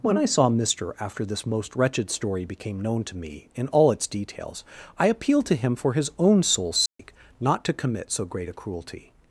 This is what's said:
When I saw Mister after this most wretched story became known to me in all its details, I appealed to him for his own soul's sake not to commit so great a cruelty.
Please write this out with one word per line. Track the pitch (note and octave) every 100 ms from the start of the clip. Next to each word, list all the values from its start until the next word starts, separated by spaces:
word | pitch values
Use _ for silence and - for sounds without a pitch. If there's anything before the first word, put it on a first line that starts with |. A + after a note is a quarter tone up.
When | A#3 D4+
I |
saw | C#4+ - B2+
Mister | A#2 A2+ - E2+ -
after | G#2 -
this | G2+ G#2
most | A2+ A2 G#2
wretched | B2+ B2+ C3 G2+
story | - G#2+ F#2+
became | F2+ G2 G#2+ G2
known | A2 A#2
to | G#2 F#2
me | D#2+ D2 -
in | - C3
all | D3+ D#3
its | G#2 -
details, | G2+ G#2 - - - - - - -
I |
appealed | G3+ A3+ - C#4+
to | -
him | D3+ B2
for | A#2+ C#3
his | C3 C#3+ -
own | F3+ G#3
soul's | E3 - F2 -
sake | - - - _ - _
not | B2 E3+
to | -
commit | - C3 G#2+ -
so | -
great | F#2 F#2+ F2
a |
cruelty. | - A2 F2 - - - _ _